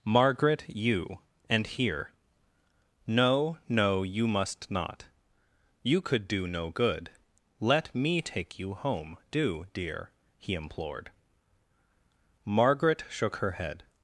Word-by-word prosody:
"Margaret, 135 +6 +5
you! 110 -5 -1 0.3
and 110 -2 +3
here? 125 -6 -2 0.9
No, 130 +7 +4
no, 100 -5 +3
you 110 +5 0
must 100 -3 -2
not. - - -4 0.8
You 165 +10 +4
could 125 - -1
do 95 -4 -1
no 85 -2 -4
good. - - 0 0.5
Let 140 +8 +3
me 160 +7 +2
take 95 - -6
you 95 +2 -6
home, 90 - -4
do, 130 - 0
dear," 90 -5 -6 0.3
he - - -5
implored. 75 -1 -8 1.3
Margaret 140 +9 +4
shook - - -2
her - - -1
head. - - -7
110 Hz, 115 wpm, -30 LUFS, 95-135 Hz, 1.3 s, Margaret